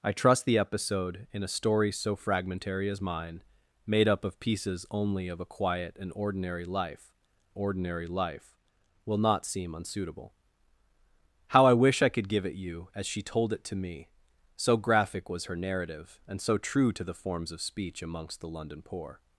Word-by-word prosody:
I 100 - +2
trust 125 +2 +6
the 120 -3 +5
episode, 100 -1 -1
in 100 - -5
a - - -4
story 110 +1 +2
so 105 +1 -1
fragmentary 95 0 -2
as 100 -1 -4
mine, 85 -2 -6 0.4
made 110 0 +5
up 105 -1 +3
of 95 -1 -5
pieces 100 -5 -2
only 100 -3 -1
of 85 -1 -7
a - - -7
quiet 90 -1 -2
and 95 -2 -8
ordinary 95 -4 -3
life 90 -1 -5 0.4
ordinary 90 -4 -3
life, 90 -4 -4 0.5
will 105 -1 0
not 110 -2 +4
seem 90 -4 -5
unsuitable. 85 -1 -8 1.2
How 130 0 +10
I 125 - +10
wish 130 +2 +7
I - - +8
could 110 -5 -3
give 105 -2 +1
it - - -7
you 90 -1 -9
as 100 - -5
she 105 - -3
told 115 +2 0
it - - -5
to 105 - -6
me! 90 -3 -8 0.5
so 120 - +5
graphic 105 -4 +2
was 90 -1 -5
her 90 - -7
narrative, 90 -3 -5
and 100 0 -8
so 110 +1 +3
true 125 +4 +3
to 90 - -7
the 95 0 -7
forms 85 -3 -5
of 85 +1 -10
speech 95 -5 -5
amongst 80 -2 -9
the 85 - -9
London 80 -2 -11
poor. - - -11
95 Hz, 185 wpm, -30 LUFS, 90-105 Hz, 1.2 s, How